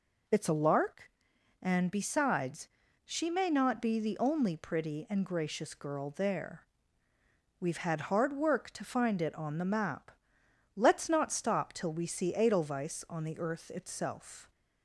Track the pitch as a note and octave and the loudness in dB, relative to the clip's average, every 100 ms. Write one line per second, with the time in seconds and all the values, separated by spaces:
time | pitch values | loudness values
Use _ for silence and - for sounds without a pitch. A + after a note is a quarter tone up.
0 | _ _ _ G#3 - D#3 D#3 G#3 G4+ - | _ _ _ 0 2 4 6 6 2 -4
1 | - _ _ _ _ _ F#3 F3+ F3+ G3+ | -20 _ _ _ _ _ 0 2 2 -2
2 | - D4+ C#4 D#3 C3 C#3+ - _ _ _ | -2 0 2 2 -2 -8 -18 _ _ _
3 | - - E4 F4 F#4 C#4+ C4 A3 A3+ A3+ | -10 -4 -2 0 2 4 2 2 0 0
4 | G#3+ G3 B3 D#4+ G#3+ D#3 - D#3+ D#3 D3+ | -2 0 0 2 0 0 -2 -2 -2 -6
5 | - G3+ F#3 F3 D3+ - D3+ - D3 C#3+ | -2 -2 0 -2 -2 -6 -10 -10 -8 -6
6 | C#3+ D3 G3 F3+ - - _ _ _ _ | -6 -2 -2 -2 -6 -12 _ _ _ _
7 | _ _ _ _ _ _ F3 D#3+ F3+ D#3 | _ _ _ _ _ _ -2 -2 -2 -2
8 | C#3 G3 C#4 C#4 D#4 C4 - - G#3 B3 | 2 2 2 2 2 2 -2 -14 -4 0
9 | A#3+ F#3+ D#3 - D#3 D#3 F#3 G#3+ F#3+ C3 | 0 2 -2 -2 -4 -2 0 0 -2 -4
10 | - _ _ _ _ _ _ - B3+ F4+ | -12 _ _ _ _ _ _ 4 6 6
11 | - D#4+ - - A#3+ F3 - - F3 D#3+ | 2 0 2 -2 0 0 0 -4 -4 -2
12 | E3+ - F3 F#3 A3+ G3 D3+ C#3 D3+ - | -6 -2 -2 4 4 4 0 -4 -6 -8
13 | - E3+ D#3+ D#3 E3 E3 - F#3 - - | -8 -6 -6 -4 -6 -6 -8 -12 -10 -6
14 | D#3 G#2+ - - - _ _ _ | -4 -6 -12 -20 -20 _ _ _